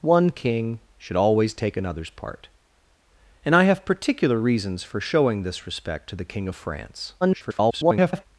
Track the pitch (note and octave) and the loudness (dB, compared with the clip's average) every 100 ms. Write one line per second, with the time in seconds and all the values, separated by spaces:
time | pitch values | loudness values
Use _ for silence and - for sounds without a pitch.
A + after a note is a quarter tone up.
0 | D3+ F3 F3 - B2+ A#2 A2+ A2+ _ _ | 4 4 4 0 -2 -2 -4 -8 _ _
1 | - F2 G#2 A2 A2 - G#2+ G2+ F#2+ E2 | -4 2 4 4 2 0 -4 -4 -6 -8
2 | D#2+ - - - - _ _ _ _ _ | -10 -12 -14 -14 -20 _ _ _ _ _
3 | _ _ _ _ C#3+ E3+ F#3+ F#3+ - F#3 | _ _ _ _ 2 4 4 2 -2 -2
4 | - - D3+ A#2 A#2+ A#2 G2 F2+ - G#2+ | -2 0 0 2 2 0 -2 -8 -6 -8
5 | - D#3+ C3+ G#2+ F#2 F2 - - - D#2 | 0 2 2 0 -6 -8 -12 -10 -8 -10
6 | - F#2 F2 G#2+ F#2+ - - D2 G#1+ - | -10 -12 -8 -6 -8 -8 -8 -8 -12 -14
7 | - - F#3 F#3+ - - E3 - D#3 A2 | -16 -2 0 0 -4 0 0 2 0 2
8 | F#3 - _ | 2 0 _